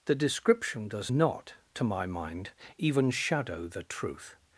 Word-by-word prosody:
The 145 - +4
description 145 - +2
does 105 +2 -5
not, 155 +5 +2 0.2
to 145 - -4
my 95 -5 0
mind, 85 +1 -7 0.3
even 140 -4 +3
shadow 120 - -1
the 85 - -9
truth. - - -8
120 Hz, 145 wpm, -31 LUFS, 90-145 Hz, 0.3 s, The